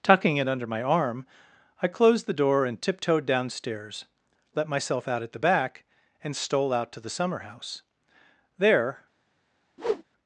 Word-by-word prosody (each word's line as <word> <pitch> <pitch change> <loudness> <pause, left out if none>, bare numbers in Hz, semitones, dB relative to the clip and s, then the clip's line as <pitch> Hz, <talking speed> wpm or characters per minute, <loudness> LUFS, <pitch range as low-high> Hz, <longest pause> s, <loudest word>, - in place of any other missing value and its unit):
Tucking 190 -6 +6
it 135 -1 +1
under 130 -2 -2
my 110 -1 -4
arm, 130 -3 +1 0.6
I 180 - +3
closed 225 +4 +5
the 200 - -2
door 140 -3 +3
and 120 -3 -5
tiptoed 175 -5 0
downstairs, 115 -5 -3 0.5
let 150 0 -1
myself 140 -4 -2
out 120 -2 -2
at 115 - -11
the - - -12
back, - - +2 0.4
and 145 -2 -6
stole 140 -1 0
out 120 -1 -1
to - - -12
the 115 0 -11
summer 180 -1 -3
house. - - -11 0.8
There - - +4
140 Hz, 150 wpm, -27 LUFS, 120-170 Hz, 0.8 s, Tucking